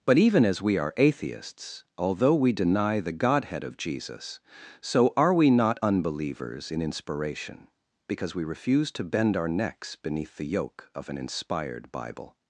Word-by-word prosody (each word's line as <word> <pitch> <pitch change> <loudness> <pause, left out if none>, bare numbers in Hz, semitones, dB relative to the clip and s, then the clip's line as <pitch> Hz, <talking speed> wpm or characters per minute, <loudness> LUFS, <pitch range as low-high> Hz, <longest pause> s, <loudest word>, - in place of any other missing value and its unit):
But - - +6
even 210 - +7
as 95 -4 0
we 100 -1 +2
are 75 -3 -2
atheists, 145 +2 0
although 95 - +3
we 130 -6 +4
deny 105 +1 +1
the 85 -4 -5
Godhead 125 - 0
of - - -10
Jesus, - - -8 0.4
so 120 +1 +3
are 150 +6 +5
we 155 -6 +7
not 115 -2 +4
unbelievers 75 - -2
in 80 +1 -3
inspiration 75 -2 -6 0.4
because - - -5
we 85 - -3
refuse 130 - 0
to - - -6
bend 110 -3 +1
our 85 0 -2
necks 80 - -4
beneath 75 -1 -7
the 75 - -7
yoke 75 - -5
of - - -11
an 70 -1 -7
inspired 65 -2 -6
Bible. - - -11
95 Hz, 165 wpm, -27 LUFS, 80-125 Hz, 0.4 s, even